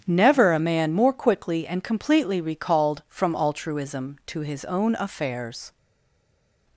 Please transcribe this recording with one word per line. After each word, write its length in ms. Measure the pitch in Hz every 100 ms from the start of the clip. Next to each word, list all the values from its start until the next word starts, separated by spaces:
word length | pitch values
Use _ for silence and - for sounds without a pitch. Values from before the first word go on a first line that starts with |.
| -
Never 440 | 170 226 277 196
a 80 | 160
man 340 | 170 160 160
more 200 | 170 254
quickly 540 | 254 254 190 - 165 156
and 160 | 180
completely 580 | - 220 - 311 190 190
recalled 600 | 160 160 - 160 151 147 _
from 260 | - 180
altruism 800 | 160 151 147 165 147 139 135 131 143 -
to 140 | 165
his 240 | 151 143
own 300 | - 180 220
affairs. 760 | 226 196 - 143 123 117 - - _ _ _ _ _ _ _ _ _ _